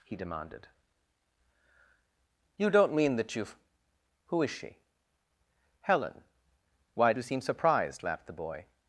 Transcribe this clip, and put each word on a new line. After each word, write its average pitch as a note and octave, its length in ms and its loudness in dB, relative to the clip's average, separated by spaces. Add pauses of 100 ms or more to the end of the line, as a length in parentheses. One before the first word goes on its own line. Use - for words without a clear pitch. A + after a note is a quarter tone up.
he A2+ 100 -10
demanded. E2 520 -10 (1900)
"You G#3 120 0
don't G3 240 6
mean D3+ 220 4
that A2+ 200 -4
you've G#2+ 220 -6 (680)
Who E3+ 140 0
is C3+ 80 0
she?" - 280 -12 (1040)
"Helen. C#3+ 420 0 (680)
Why, A#2 220 4
you B2+ 60 -4
seem C3 200 -4
surprised," B2 600 0
laughed E2+ 240 -6
the G2 60 -16
boy. D#2+ 320 -10 (240)